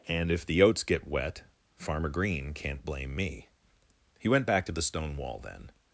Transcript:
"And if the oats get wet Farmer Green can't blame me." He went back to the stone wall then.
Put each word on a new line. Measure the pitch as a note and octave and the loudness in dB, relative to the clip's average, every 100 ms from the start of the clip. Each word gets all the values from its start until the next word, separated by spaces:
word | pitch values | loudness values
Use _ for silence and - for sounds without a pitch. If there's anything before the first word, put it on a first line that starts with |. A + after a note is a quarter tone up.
| - | -2
"And | E2 E2+ | -2 2
if | E2+ | 0
the | - E2 | 2 8
oats | G2+ A2 | 8 6
get | - E2+ - | 0 -2 0
wet | C#2+ C#2 - - _ _ | -2 -2 -8 -20 _ _
Farmer | _ - D#2 D#2 | _ -4 -2 -2
Green | D2+ G2+ D#2 C#2 | 0 -2 -2 -6
can't | D2 C#2 C#2 | -6 -8 -6
blame | C2 C#2 C2+ | -6 -6 -6
me." | C#2+ G2 C2 - _ _ _ _ _ _ _ | -4 -4 -6 -16 _ _ _ _ _ _ _
He | A2 | 2
went | C3+ | 2
back | A2+ G2 F2+ | 4 2 2
to | |
the | E2+ | -2
stone | D#2+ E2 D#2 C#2+ | -2 -2 -4 -4
wall | C2 G#1+ | -6 -8
then. | G1+ G1+ - _ _ | -12 -14 -18 _ _